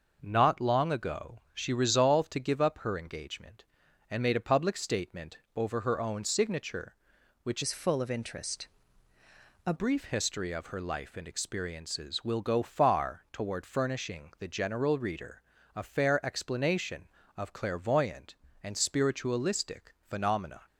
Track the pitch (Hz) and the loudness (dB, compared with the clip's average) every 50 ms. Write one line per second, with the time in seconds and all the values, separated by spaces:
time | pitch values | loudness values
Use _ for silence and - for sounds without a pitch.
0 | _ _ _ _ - 101 104 113 123 151 - - 123 120 120 131 147 165 151 120 | _ _ _ _ -10 0 6 6 6 6 6 2 2 4 4 4 4 2 0 -2
1 | - 117 101 - - - 113 - _ _ _ - - - 127 120 127 117 113 127 | -2 -4 -4 -4 -8 -12 -16 -18 _ _ _ -6 -2 -2 2 2 4 4 6 6
2 | 127 135 143 160 156 - - 135 127 139 139 131 151 151 - - - 117 98 85 | 8 8 6 4 2 0 -4 -4 -2 -2 2 2 2 2 2 -2 -4 -2 -2 -2
3 | 82 82 - 78 76 - - - - - - - - _ _ _ _ _ _ _ | -4 -6 -10 -10 -8 -10 -12 -14 -14 -20 -20 -20 -20 _ _ _ _ _ _ _
4 | _ _ 104 117 123 123 117 117 - - 135 139 156 196 196 - - - 123 98 | _ _ -2 2 2 4 2 2 4 4 4 4 4 0 -2 -2 -2 0 0 0
5 | 90 _ - 87 80 80 - - _ _ _ 110 113 107 117 117 104 127 113 - | 0 _ -8 -12 -12 -12 -14 -20 _ _ _ -4 -2 -2 -2 -2 0 0 0 0
6 | 117 113 107 104 104 - - - 220 214 190 143 - - - 90 82 - _ _ | 0 -2 -4 -4 -4 -2 2 2 2 2 0 -4 -4 -6 -8 -8 -10 -10 _ _
7 | _ _ _ _ _ _ _ _ _ 120 120 - 143 - - - - 185 160 131 | _ _ _ _ _ _ _ _ _ -4 -4 -2 -4 -4 -6 -2 0 0 2 2
8 | 123 120 123 117 117 - - - - - - - - - _ _ _ _ _ _ | 0 -2 -4 -4 -4 -8 -10 -8 -8 -8 -8 -8 -10 -16 _ _ _ _ _ _
9 | _ _ _ _ _ - - - - - _ _ _ 180 170 - - 240 277 277 | _ _ _ _ _ -20 -20 -20 -20 -20 _ _ _ -4 -2 0 0 0 0 0
10 | - - - 110 - - - 104 95 87 85 82 - - - 95 90 87 80 73 | 0 -2 -2 -2 -2 -2 -2 -2 -4 -2 -4 -4 -6 -6 -6 -6 -4 -4 -4 -4
11 | 71 - - 95 85 82 - - - - - 98 90 87 82 80 80 - - - | -6 -10 -12 -12 -12 -8 -8 -8 -8 -4 -4 -4 -4 -4 -6 -10 -8 -8 -8 -8
12 | 76 73 - - - 117 117 113 98 120 113 120 117 - - - 147 131 101 78 | -6 -6 -6 -4 -2 0 -2 0 0 2 2 2 0 -2 2 6 6 6 6 4
13 | 71 65 65 - _ _ - - 110 98 95 90 - - - 135 131 127 131 123 | 2 -2 -6 -10 _ _ -8 -6 -4 -4 -4 -6 -8 -4 -2 0 0 0 -2 -6
14 | - - 95 78 71 71 - _ 101 87 - - 95 98 110 120 135 147 151 139 | -6 -8 -10 -12 -14 -18 -12 _ -10 -8 -2 -2 -2 -2 0 0 2 2 2 2
15 | 123 101 82 78 69 - - - _ _ _ _ _ _ _ 104 - - - - | 0 -4 -4 -4 -8 -14 -14 -20 _ _ _ _ _ _ _ -10 -10 -4 0 2
16 | 139 139 143 143 - 131 - - - - 127 123 135 160 185 180 - - - - | 4 4 4 2 0 -2 -6 -6 -4 -2 -2 0 2 2 2 0 -2 -6 -8 -10
17 | 92 _ _ _ _ _ _ - 101 - _ - - 104 87 87 87 107 131 151 | -12 _ _ _ _ _ _ -10 -10 -8 _ -4 -2 -2 -2 -2 0 2 4 4
18 | 143 101 67 64 - - - _ - - _ - - 101 104 - - - - 139 | 2 0 -4 -10 -16 -20 -20 _ -20 -20 _ -12 -10 -8 -2 -2 -2 0 2 2
19 | 135 139 135 - - 123 123 120 131 180 202 - - - - - _ - _ _ | 2 2 0 0 -2 -2 0 0 0 0 -2 -2 -4 -6 -8 -12 _ -20 _ _
20 | _ _ - 101 101 101 110 107 95 80 62 - - _ _ | _ _ -4 0 2 2 2 2 0 -6 -12 -16 -20 _ _